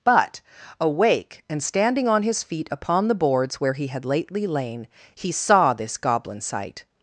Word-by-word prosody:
But, 245 0 +4 0.4
awake 160 +8 +1
and 150 -1 -4
standing 235 - +1
on 215 -1 +4
his 225 -1 0
feet 160 -1 -7
upon 170 +8 0
the 235 - +3
boards 130 -6 +1
where 135 -1 +1
he 140 0 -5
had 130 -1 -8
lately 175 +9 -2
lain, 120 - -4 0.3
he 180 -3 -5
saw 185 -4 +6
this 110 -1 -6
Goblin 115 -5 -2
Sight. - - -7
155 Hz, 170 wpm, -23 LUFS, 130-205 Hz, 0.4 s, saw